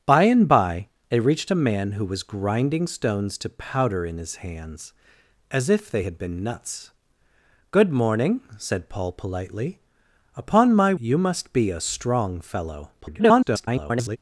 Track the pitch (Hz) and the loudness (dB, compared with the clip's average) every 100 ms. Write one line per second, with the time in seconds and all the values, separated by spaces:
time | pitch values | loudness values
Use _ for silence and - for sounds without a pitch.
0 | - 143 208 247 185 127 92 85 98 _ | 4 6 6 6 6 6 4 -4 -8 _
1 | _ 120 117 160 - 185 131 101 98 101 | _ 2 2 0 -2 0 2 0 -2 -4
2 | 98 92 - 104 101 110 139 160 170 - | -4 -6 -8 -4 -2 0 -2 -2 -6 -4
3 | 120 101 101 - - - - 135 127 95 | -2 -2 -4 -6 -12 -12 -8 -2 0 -2
4 | 85 82 82 - 90 82 80 76 - _ | -4 -8 -10 -12 -12 -12 -12 -14 -18 _
5 | _ _ _ _ _ 135 131 208 - 107 | _ _ _ _ _ -4 0 -2 0 -4
6 | 92 85 90 87 107 120 - - - _ | -4 -6 -8 -6 -6 -8 -12 -14 -16 _
7 | _ _ _ _ _ _ _ 190 208 135 | _ _ _ _ _ _ _ 4 4 4
8 | 113 107 143 254 _ 107 - 95 - 101 | 2 2 0 -2 _ -16 -6 -6 -6 -6
9 | 92 - 98 92 92 101 143 196 _ _ | -6 -6 -8 -8 -8 -8 -8 -8 _ _
10 | _ _ _ - - 208 247 214 196 170 | _ _ _ -16 2 4 6 6 4 0
11 | 117 147 185 170 - 131 107 82 - - | 0 0 0 -2 -2 0 0 -2 -8 -6
12 | 120 123 98 87 - 98 80 73 73 _ | -2 0 -2 -6 -8 -8 -6 -10 -16 _
13 | - 78 220 240 247 110 - 123 76 85 | -16 2 6 6 4 -2 -2 -4 -2 -4
14 | 120 143 | -2 -6